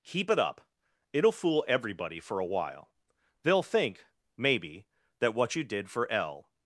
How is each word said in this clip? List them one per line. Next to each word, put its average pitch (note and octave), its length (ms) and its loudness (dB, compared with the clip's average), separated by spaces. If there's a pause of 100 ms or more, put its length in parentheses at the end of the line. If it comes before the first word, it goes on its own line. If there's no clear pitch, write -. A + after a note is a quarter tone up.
Keep F#3 260 -4
it G#3 100 4
up. E2+ 220 -2 (520)
It'll F3 180 6
fool D#3+ 360 2
everybody F#2+ 520 0
for G2 200 -4
a F#2+ 60 0
while. D#2+ 440 -4 (540)
They'll F3+ 200 4
think, D#3+ 420 -2 (320)
maybe, F#2+ 480 -2 (340)
that A2+ 160 2
what A#2+ 200 0
you D#3+ 80 -4
did G#2 260 -4
for A#2 220 -4
L. D#2 400 -4 (140)